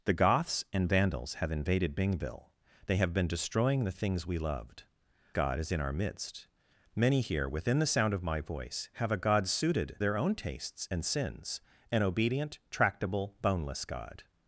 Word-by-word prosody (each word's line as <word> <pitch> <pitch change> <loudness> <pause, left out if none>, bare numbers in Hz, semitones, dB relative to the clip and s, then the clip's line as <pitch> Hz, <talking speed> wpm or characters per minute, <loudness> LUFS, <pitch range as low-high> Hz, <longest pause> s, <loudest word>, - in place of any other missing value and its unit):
The - - +4
Goths - - +4
and 95 -2 +1
Vandals 95 -10 +2
have 80 - -2
invaded 85 +1 +1
Bingville. 80 -9 -2 0.4
They 95 - +2
have 95 -3 +3
been 90 -1 +2
destroying 115 +10 +2
the 95 - -1
things 95 -2 -2
we 90 -2 -2
loved. 70 -7 -5 0.5
God - - 0
is 80 +2 -4
in 85 -4 0
our 70 -1 -2
midst. - - -5 0.5
Many 130 +5 +5
here, 75 - -1
within 85 - +1
the 155 - +3
sound 110 -7 +4
of 95 - -4
my 80 -3 -1
voice, 75 -5 -6
have 115 -1 -1
a 105 - +1
god 105 0 +4
suited 160 - +1
their 100 0 +1
own 195 - +2
tastes 70 - -7
and 85 -4 -2
sins - - -2 0.3
an 115 -2 +3
obedient, 115 +10 +1
tractable, 100 0 +1
boneless 85 -10 0
god. - - -10
95 Hz, 175 wpm, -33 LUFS, 80-110 Hz, 0.5 s, Many